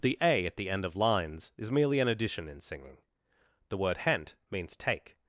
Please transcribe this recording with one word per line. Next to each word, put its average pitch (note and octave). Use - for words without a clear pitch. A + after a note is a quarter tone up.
The C3
a C#3
at -
the G2
end F#2+
of E2+
lines G2
is G#2+
merely C#3+
an B2+
addition G#2+
in D2
singing; C2+
the -
word F#2
hent G#2+
means F#2+
take. -